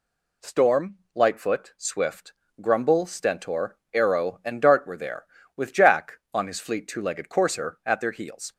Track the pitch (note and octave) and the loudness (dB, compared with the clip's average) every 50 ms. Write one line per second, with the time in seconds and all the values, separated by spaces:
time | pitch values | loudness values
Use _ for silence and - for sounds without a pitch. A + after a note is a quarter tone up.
0 | _ _ _ _ _ _ _ _ - - - D3 C3 A#2+ B2 C#3 E3+ G3 G3+ _ | _ _ _ _ _ _ _ _ -20 -6 0 2 4 4 4 0 -2 -6 -14 _
1 | _ _ _ A#2 A#2 A2+ G#2 - - G2+ G2 - - - _ _ - - - G2+ | _ _ _ 2 2 2 2 0 -2 -2 -2 -2 -4 -18 _ _ -12 -8 -4 -2
2 | F2+ D#2 - - _ - _ _ _ _ _ - G2 A2 A2+ A2+ B2+ C#3+ D#3+ E3 | -2 -2 -4 -10 _ -20 _ _ _ _ _ -6 0 2 2 2 4 2 2 2
3 | F3+ F3 - - - G#2+ F2+ F2+ - - E2+ E2 F#2 - _ _ _ _ - A#2 | 2 -4 -10 -4 -2 -2 -2 -2 -6 -6 -4 -4 -4 -6 _ _ _ _ -2 0
4 | A2+ G2+ F#2 F2 E2+ F#2 F2+ - _ A#2 A#2+ A#2+ B2 D3 C#3+ - - F#2+ F2+ D#2 | 2 2 2 0 -2 -4 -6 -8 _ -10 -4 2 4 4 4 4 2 -8 -10 -10
5 | D#2 C2+ A#1+ - _ _ _ - _ _ _ - C3+ B2+ - - F#3+ D3+ F#2+ D#2 | -8 -10 -10 -12 _ _ _ -20 _ _ _ -8 -8 -4 2 6 6 6 6 4
6 | - - - _ _ _ - A2 G2 F#2+ F#2 - - - A#2 G#2 - - - B2 | -2 -12 -20 _ _ _ -4 -4 -4 -4 -10 -12 -8 -6 -6 -6 -6 -8 -10 -4
7 | G#2 F#2 E2+ E2 D#2 _ - F#3+ F#3+ E3 - - D2+ E2 - _ _ A2+ A2+ - | -4 -4 -4 -4 -10 _ 0 0 0 0 -2 -4 -8 -8 -10 _ _ -4 -2 -2
8 | - A#2 A2 - G#2 D2+ - - - - _ | -2 -8 -6 -8 -14 -14 -12 -16 -16 -16 _